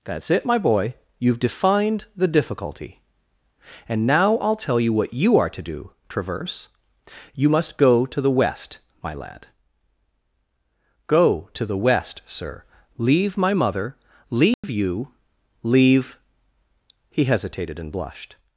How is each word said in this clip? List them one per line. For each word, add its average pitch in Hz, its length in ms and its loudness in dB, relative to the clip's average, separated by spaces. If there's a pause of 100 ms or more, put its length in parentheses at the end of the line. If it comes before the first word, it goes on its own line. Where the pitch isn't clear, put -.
"That's 82 280 -6
it, 190 160 0
my 240 120 0
boy! 117 360 0 (240)
You've 123 220 0
defined 202 640 0 (100)
the 180 120 0
difficulty! 104 720 -4 (840)
And 110 200 0
now 185 320 2
I'll 214 180 -2
tell 123 240 -2
you 117 140 2
what 107 180 0
you 185 240 2
are 95 140 2
to - 120 -12
do, 80 300 -10 (160)
Traverse! 95 640 -8 (640)
You 143 160 2
must - 280 0
go 127 280 6
to 135 160 -6
the 135 80 2
West, - 480 -2 (240)
my 78 100 -8
lad!" 62 360 -14 (1600)
"Go 143 460 2
to - 140 -4
the 98 120 -4
West, 113 460 0
sir, - 400 -12 (320)
leave 165 400 0
my 190 160 0
mother, 113 460 -2 (320)
leave 160 420 0
you, 104 440 -2 (480)
leave", 131 560 4 (880)
he - 140 0
hesitated 95 560 -2
and 80 120 -10
blushed. - 440 -10 (200)